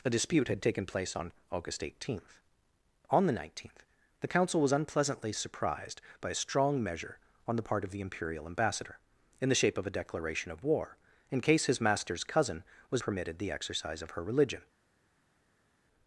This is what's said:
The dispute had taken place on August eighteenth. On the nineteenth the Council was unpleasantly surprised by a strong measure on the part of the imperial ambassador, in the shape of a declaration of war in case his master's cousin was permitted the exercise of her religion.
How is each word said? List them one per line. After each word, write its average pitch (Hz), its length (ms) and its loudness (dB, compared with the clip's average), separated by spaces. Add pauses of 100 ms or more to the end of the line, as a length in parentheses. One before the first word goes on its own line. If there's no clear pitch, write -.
The 131 60 2
dispute 123 380 4
had 101 140 0
taken 104 260 2
place - 280 -4
on 85 160 -4 (200)
August 85 320 -4
eighteenth. - 560 -8 (720)
On 180 160 6
the 143 60 4
nineteenth - 500 -10 (380)
the 139 60 -4
Council 175 320 2
was 139 140 6
unpleasantly 143 580 0
surprised - 720 -4 (200)
by 90 100 -4
a 85 40 -4
strong 139 460 0
measure 85 380 -6 (280)
on 117 80 0
the 113 60 0
part 104 220 -2
of 92 80 -8
the 101 100 -6
imperial 82 460 -6
ambassador, 98 500 -2 (420)
in 131 100 2
the 131 60 6
shape 110 220 4
of 95 80 -4
a 92 140 -4
declaration 82 520 -4
of 82 120 -10
war 135 340 0 (320)
in 135 100 -2
case 156 260 4
his 127 140 2
master's 104 440 2
cousin 107 400 0 (260)
was 123 140 0
permitted 87 400 -4
the 98 140 -2
exercise 80 500 -6
of 80 80 -10
her 85 120 -6
religion. 120 400 2 (1400)